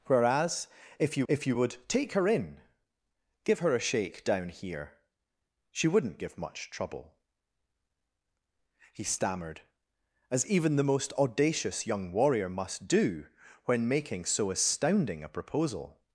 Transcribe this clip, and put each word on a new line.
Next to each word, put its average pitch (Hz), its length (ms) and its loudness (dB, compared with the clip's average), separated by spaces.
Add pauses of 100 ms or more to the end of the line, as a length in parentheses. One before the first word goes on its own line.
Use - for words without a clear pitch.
Whereas, 131 600 2 (320)
if 147 160 2
you 139 120 0
if 139 160 0
you 127 120 2
would 123 200 2 (120)
take 262 240 0
her 190 160 2
in 104 320 -2 (800)
give - 180 2
her 165 140 2
a 113 120 0
shake 104 360 -2
down 92 280 0
here 82 420 -10 (800)
she - 160 0
wouldn't 156 300 0
give 87 200 -8
much - 320 -10
trouble" - 460 -8 (1800)
He - 100 -10
stammered 90 600 -2 (680)
as 131 160 0
even 160 300 2
the 139 80 4
most 139 300 0
audacious 139 680 0
young 98 280 -4
warrior 110 360 2
must 95 380 -8
do 120 400 2 (380)
when 117 240 2
making 127 360 -2
so 98 280 0
astounding 120 720 0
a 76 40 -12
proposal. 92 720 -4 (160)